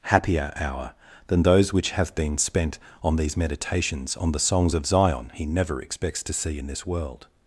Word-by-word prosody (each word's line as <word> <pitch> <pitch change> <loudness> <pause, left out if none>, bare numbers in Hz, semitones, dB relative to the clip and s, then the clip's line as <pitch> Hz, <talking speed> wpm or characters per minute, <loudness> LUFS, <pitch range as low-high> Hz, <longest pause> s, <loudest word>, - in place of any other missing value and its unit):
Happier - - +2
hour - - -6 0.3
than 85 -1 +3
those 95 +3 +6
which 95 -2 +2
have - - -1
been 75 -2 -2
spent 75 +1 +1 0.2
on 80 - +1
these 75 -1 -1
meditations 70 -4 -2
on 85 -2 -1
the 75 - -3
songs 85 +2 +3
of 80 -4 -1
Zion 80 -8 +3
he 80 - -7
never 80 0 -1
expects - - -5
to - - -6
see 75 -3 -2
in 70 - -9
this 70 -1 -8
world. 85 -7 -6
80 Hz, 195 wpm, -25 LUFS, 75-90 Hz, 0.3 s, those